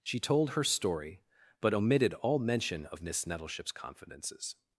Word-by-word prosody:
She 125 - -2
told 150 +2 +3
her 150 - +1
story, 90 - 0 0.4
but 110 -1 +3
omitted 115 +6 +4
all 150 +1 +1
mention 115 - -1
of 80 - -13
Miss 85 0 -2
Nettleship's 80 -2 -6
confidences. - - -9
110 Hz, 150 wpm, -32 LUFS, 85-140 Hz, 0.4 s, omitted